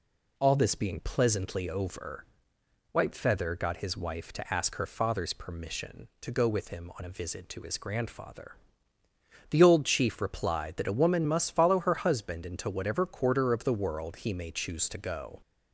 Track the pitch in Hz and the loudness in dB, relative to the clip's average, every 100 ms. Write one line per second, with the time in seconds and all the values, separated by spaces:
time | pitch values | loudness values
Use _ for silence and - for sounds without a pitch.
0 | _ _ _ _ 139 139 113 - 101 - | _ _ _ _ 4 6 4 2 -4 -4
1 | - - 123 107 95 98 90 92 95 - | -4 2 4 2 -2 -4 -2 -2 -2 -4
2 | - - - _ _ _ _ _ _ 165 | -10 -12 -16 _ _ _ _ _ _ 0
3 | 170 - 127 101 85 85 85 85 95 90 | 0 0 0 2 0 -2 -2 -2 -6 -4
4 | 85 82 - - - 90 - - - - | -4 -6 -8 -10 -4 -2 -2 -4 -6 -2
5 | 113 107 82 - - 85 80 - - - | 0 0 -4 -6 -8 -10 -8 -8 -8 -14
6 | - _ - 127 117 107 - 85 87 - | -18 _ -6 0 0 0 -4 -10 -10 -10
7 | 87 90 85 - - - - - 104 107 | -10 -6 -8 -8 -12 -12 -8 -8 -4 -4
8 | 113 - - - - - _ _ _ _ | -4 -8 -14 -14 -16 -18 _ _ _ _
9 | _ _ _ - - 151 175 165 - - | _ _ _ -20 -2 8 10 10 4 2
10 | 120 - 98 - 98 82 78 - - 107 | 2 2 -4 0 0 0 -4 -4 -2 4
11 | 170 175 151 160 - - 170 190 180 170 | 4 4 2 0 0 4 4 4 2 0
12 | 185 127 - 85 87 90 110 92 98 110 | 2 0 -2 -6 -6 -6 -4 -2 0 0
13 | 180 - 127 127 131 117 - 110 95 78 | -2 0 2 4 2 2 2 0 0 -2
14 | 80 - 117 90 82 - - 82 - 95 | -6 -4 -4 -4 -6 -6 -6 -4 -4 -4
15 | 92 80 58 50 _ _ _ | -6 -6 -8 -14 _ _ _